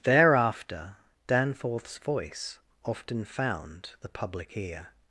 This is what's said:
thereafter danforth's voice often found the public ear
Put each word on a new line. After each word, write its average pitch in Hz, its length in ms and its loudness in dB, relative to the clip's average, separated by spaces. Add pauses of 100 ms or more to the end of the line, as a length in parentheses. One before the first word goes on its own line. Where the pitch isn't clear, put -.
thereafter 120 920 4 (320)
danforth's 127 720 -2
voice - 580 -6 (260)
often 117 400 -6
found 90 680 -6 (100)
the - 80 -12
public 90 480 -8
ear 85 360 -10 (160)